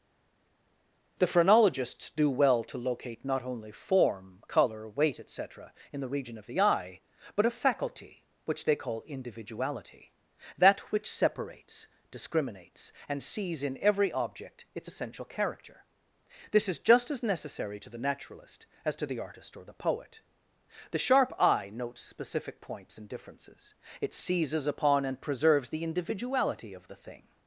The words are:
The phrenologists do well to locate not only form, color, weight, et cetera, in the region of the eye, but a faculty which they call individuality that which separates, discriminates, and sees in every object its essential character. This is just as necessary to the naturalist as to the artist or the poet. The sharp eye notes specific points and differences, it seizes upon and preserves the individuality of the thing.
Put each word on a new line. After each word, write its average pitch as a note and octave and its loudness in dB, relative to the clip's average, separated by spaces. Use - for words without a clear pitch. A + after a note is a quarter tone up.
The F#3 4
phrenologists F3 4
do D3+ 4
well C3 4
to - -10
locate A#2+ -6
not C3+ -2
only A#2 -8
form, G2 0
color, A2 0
weight, C3 0
et A2 -16
cetera, G2+ -8
in C#3 -6
the C3+ -4
region A#2+ -8
of G#2 -16
the C#3 -4
eye, G2 0
but G#3 2
a A#3+ 4
faculty - -4
which - -2
they D3 4
call A2+ -6
individuality A#2+ -8
that G3 4
which - 0
separates, - -2
discriminates, A#2+ -4
and C#3+ -2
sees E3+ 0
in C3+ -4
every G3 2
object A#2 -6
its - -6
essential B2 -6
character. - -6
This G#3 4
is E3+ -2
just A#3+ 6
as C4+ -2
necessary A#2+ -4
to G#2+ -10
the A2+ -10
naturalist A#2+ -6
as D3+ -2
to - -4
the A#2+ -4
artist F#2 -10
or F#2 -14
the G2+ -18
poet. - -4
The E3 -2
sharp C4 6
eye A#2 4
notes A#2+ -6
specific - -4
points G#2 -8
and G#2+ -10
differences, - -12
it - -2
seizes D#3 2
upon C#3+ 2
and C3 -4
preserves C#3+ 2
the D#3+ -4
individuality F3 -4
of F#2 -14
the G2 -14
thing. - -16